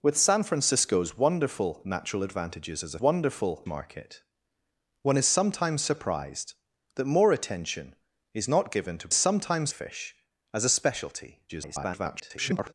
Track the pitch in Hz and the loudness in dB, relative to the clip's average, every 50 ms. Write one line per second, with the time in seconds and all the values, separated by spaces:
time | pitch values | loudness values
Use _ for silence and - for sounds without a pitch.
0 | - 147 143 - - - 196 220 208 - 180 147 139 - 135 - - - 104 90 | 4 4 4 6 4 6 4 4 2 0 0 0 2 2 2 2 2 4 2 2
1 | 87 85 - - 131 151 180 170 147 131 - - 101 87 78 - - 95 95 90 | 2 0 0 2 2 2 4 2 0 -2 0 -2 -2 -2 -2 -6 -4 -4 -4 -4
2 | - - - 101 98 95 - 95 85 85 - 82 78 85 80 - - 78 78 80 | -4 -4 -4 -2 -4 -2 -4 -6 -6 -6 -6 -10 -10 -8 -8 -8 -8 -8 -6 2
3 | 117 143 165 180 156 139 - - 107 92 80 - - 87 78 71 71 - - - | 2 2 2 2 0 -2 -2 0 -2 -2 -2 -4 -8 -8 -8 -8 -10 -12 -14 -16
4 | - - - - _ _ _ _ _ _ _ _ _ _ _ _ _ _ _ _ | -16 -16 -20 -20 _ _ _ _ _ _ _ _ _ _ _ _ _ _ _ _
5 | _ 139 139 139 131 - - 180 196 208 - - 175 165 156 143 - - 147 - | _ 2 2 4 4 4 4 4 4 2 0 0 -2 0 0 -2 0 -2 -2 -2
6 | - 98 87 73 69 69 69 - - - - _ _ _ _ _ _ _ _ - | 0 -2 -2 -2 -4 -8 -10 -10 -12 -12 -16 _ _ _ _ _ _ _ _ -4
7 | 131 139 151 175 208 214 156 123 - - 104 87 82 - - - 69 65 - _ | -2 2 4 6 6 6 6 4 0 -4 -4 -6 -4 -6 -6 -8 -10 -12 -18 _
8 | _ _ _ _ _ _ _ - 98 127 143 185 196 - - 104 85 90 85 85 | _ _ _ _ _ _ _ -4 0 2 2 2 2 2 -2 -2 -2 -2 -8 -8
9 | - 85 - - - 180 208 196 - - 170 160 156 139 - - - - - - | -4 0 0 2 4 4 2 2 0 0 0 0 0 -4 -4 -8 -12 -12 -10 -12
10 | - - - _ _ _ _ _ _ _ - 107 117 127 - - - 143 - - | -14 -14 -16 _ _ _ _ _ _ _ -4 0 2 2 2 2 2 0 0 0
11 | - 71 - - - - - _ _ _ 85 80 76 73 - 78 - 95 90 98 | -8 -8 -10 -12 -14 -14 -20 _ _ _ -10 -10 -10 -8 -8 -4 -4 -4 -2 -2
12 | 95 78 - - - - - - - - 185 - - - | -4 -4 -4 -8 -16 -14 -8 -6 -2 0 0 -2 0 -6